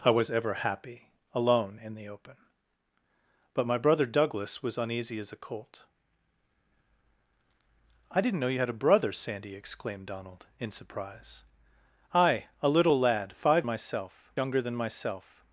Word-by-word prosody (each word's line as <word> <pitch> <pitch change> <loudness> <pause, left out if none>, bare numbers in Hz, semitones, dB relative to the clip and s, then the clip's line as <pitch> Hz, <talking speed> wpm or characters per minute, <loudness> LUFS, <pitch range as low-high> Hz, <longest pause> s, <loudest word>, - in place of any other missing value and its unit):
I - - +7
was 115 -1 +4
ever 115 -3 0
happy 120 +3 -5 0.2
alone 120 -4 +2
in 110 0 -11
the 105 -1 -13
open; 105 0 -17 1.2
but 130 -2 0
my 120 0 +2
brother 150 +2 +4
Douglas 120 -5 0
was 120 -2 -4
uneasy 115 -1 -3
as 105 - -8
a - - -12
colt." - - -13 2.2
"I 185 - +1
didn't 195 -3 +1
know 125 - 0
you 130 0 0
had 125 -1 +1
a - - -3
brother, 200 - +4
Sandy!" 100 -3 -4
exclaimed 100 0 -7
Donald, 95 -2 -13
in - - -7
surprise. - - -10 0.7
"Aye, 175 -1 +5 0.2
a - - +5
little 155 -1 +5
lad, 105 -7 +1
five 155 +1 +4
myself 110 -5 -5
younger 130 0 0
than 120 -1 -5
myself." 115 -2 -5
120 Hz, 145 wpm, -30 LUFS, 105-130 Hz, 2.2 s, I